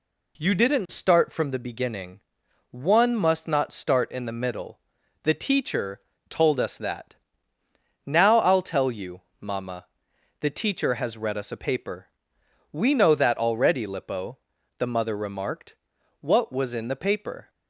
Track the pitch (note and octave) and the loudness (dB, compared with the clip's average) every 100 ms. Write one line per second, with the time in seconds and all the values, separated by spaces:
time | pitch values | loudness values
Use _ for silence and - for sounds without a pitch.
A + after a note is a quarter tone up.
0 | _ _ _ _ D#3+ F3+ B3 C#4+ F#3+ - | _ _ _ _ -2 2 2 2 -2 -2
1 | - E3+ E3 - D3 C3 A#2+ A2+ B2 G#2 | 4 4 4 -2 -2 -2 -6 -4 -4 -4
2 | F2+ G2+ _ _ _ _ _ B2 C#3+ A3 | -8 -14 _ _ _ _ _ -6 2 4
3 | A#3+ A#3 E3 D#3+ - D3+ - - - B2+ | 4 2 2 0 0 0 0 -4 0 2
4 | A#2+ B2+ A#2+ A#2 B2+ G#2 F#2 - _ _ | 2 -4 -6 -4 -4 -4 -10 -14 _ _
5 | _ _ D3+ D#3+ - C4+ - C3 G2 G2+ | _ _ 0 0 0 0 0 -4 -4 -10
6 | _ _ _ - D#3+ C3+ A2+ - G#2 F2 | _ _ _ 2 4 4 -2 -2 -6 -6
7 | - - _ _ _ _ _ _ _ _ | -12 -20 _ _ _ _ _ _ _ _
8 | - D#3 G3+ A3+ F3+ F#3+ - D3 C3 A2+ | -2 2 4 4 4 2 2 0 0 -2
9 | F#2 F2+ _ _ G#2 G2 F#2 F2+ _ _ | -8 -10 _ _ -6 -6 -6 -12 _ _
10 | _ _ _ _ D3 - G#3+ - C#3+ A#2+ | _ _ _ _ -4 -2 -4 -2 -2 -2
11 | B2+ A2 G#2+ G#2 - A2+ - B2+ - F2+ | -4 -4 -4 -4 -6 -6 -4 -4 -4 -12
12 | _ _ _ _ _ _ _ D3 A#3+ C#4+ | _ _ _ _ _ _ _ -2 0 4
13 | F3+ D3 B2+ A#2 A#2 A2+ C#3 D3+ G#2 F#2+ | 4 6 4 2 0 2 2 2 -4 -6
14 | - F#2+ G2 C3 _ _ _ _ B2 A#2 | -6 -6 -6 -12 _ _ _ _ -2 -2
15 | A2+ G#2 G#2 G2 G2 E3 - _ _ _ | -2 -4 -6 -4 -6 -8 -14 _ _ _
16 | _ _ C#3+ A3 - C3 C3 A#2+ A#2 C3+ | _ _ 2 2 2 -4 -2 -4 -6 -4
17 | G3 G#3 G2+ - - _ | -2 -2 -4 -12 -16 _